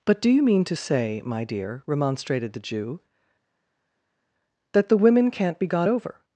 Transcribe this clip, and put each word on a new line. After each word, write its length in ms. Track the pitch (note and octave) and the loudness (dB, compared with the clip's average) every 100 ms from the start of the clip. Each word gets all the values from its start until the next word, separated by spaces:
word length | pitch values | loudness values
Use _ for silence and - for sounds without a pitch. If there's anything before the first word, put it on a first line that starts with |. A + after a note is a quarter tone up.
"But 160 | - G#3 | 0 2
do 80 | A#3 | 4
you 120 | C4+ | 4
mean 220 | C4+ G3 | 4 2
to 100 | F3+ | 0
say, 480 | E3 - C#3 A2+ G#2+ | -4 -2 -2 -2 -6
my 180 | B2 A2+ | -6 -6
dear," 380 | A2+ G#2 F#2+ B2 | -6 -6 -6 -10
remonstrated 680 | - C#3+ C#3 C3 - C3 A2+ | -6 -2 -2 -4 -4 -4 -4
the 60 | G#2 | -10
Jew, 420 | - A2 G#2+ D#3+ _ _ _ _ _ _ _ _ _ _ _ _ _ _ _ _ _ | -8 -6 -6 -10 _ _ _ _ _ _ _ _ _ _ _ _ _ _ _ _ _
"that 160 | G3+ G3+ | 0 2
the 100 | G#3+ | 4
women 320 | A3+ A#3+ B3 | 6 4 2
can't 280 | A#3 F#3 E3 | 0 -4 -2
be 80 | F3+ | -2
got 240 | F3 F3 | 0 0
over?" 360 | A#3+ - - _ | -2 -6 -18 _